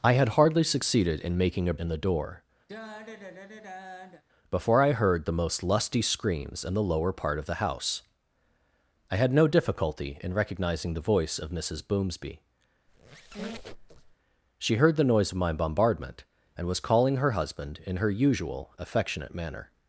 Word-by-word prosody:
I 120 +2 +7
had 135 -1 +4
hardly 155 +7 +5
succeeded 120 - +2
in 85 +3 -4
making 90 0 0
a 85 - -1
in 85 +2 -6
the 80 -1 -4
door, - - -3 2.1
before 115 +4 +4
I 145 - +5
heard 95 - +1
the - - -1
most 85 -1 -2
lusty - - +1
screams 75 -6 -2
in 90 - -5
the 105 - +1
lower 85 -1 0
part 75 -4 -3
of 75 - -12
the - - -4
house. - - -2 1.1
I - - -2
had 130 0 +2
no 155 +2 +7
difficulty 75 - -1
in 90 - -7
recognizing 90 -5 -2
the 85 - -5
voice 80 -3 0
of 80 +1 -10
Missus 80 -3 -5
Boomsby. 95 -4 -4 2.2
She 115 - +1
heard 160 +4 +5
the 150 -5 +4
noise 105 -6 +3
of 95 - -6
my 90 -2 0
bombardment, 80 -1 0 0.3
and 85 - -6
was 90 0 -1
calling 120 +8 +3
her 140 +1 +2
husband 75 -6 -6
in 90 - -3
her 110 +2 0
usual 130 +6 -1
affectionate - - -4
manner. 85 -2 -9
90 Hz, 155 wpm, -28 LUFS, 85-120 Hz, 2.2 s, I